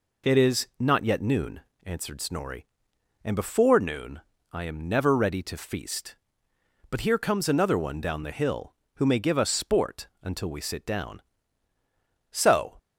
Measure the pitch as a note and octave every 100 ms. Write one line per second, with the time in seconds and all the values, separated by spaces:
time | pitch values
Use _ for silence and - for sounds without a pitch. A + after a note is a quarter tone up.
0 | _ _ C3+ C3+ B2+ B2 - _ C3 C#3+
1 | A2 G2 G#2 B2+ B1 G1+ _ _ - E2+
2 | - D2+ - F2 C2+ B1 _ _ _ _
3 | _ _ A2 G#2 - - B3 A#3+ F2 D2
4 | B1 C#2 _ _ _ E2+ E2+ D#2 E2 A#2
5 | C#3+ C3+ G#2 F#2+ - F#2+ - F2+ - -
6 | - - _ _ _ _ _ _ - B2+
7 | - A3+ - G3+ E3+ D3 G3 G#2 D2 D2+
8 | E2 D#2 D#2 - C#3+ B1+ - _ _ _
9 | C3+ A#2+ D3 D3 A2 - - G#3 F2+ -
10 | - _ F#2 F2+ F#2 D2 - D#2 - G#2
11 | B1+ F#2 _ _ _ _ _ _ _ _
12 | _ _ _ - A3 F2+ - - _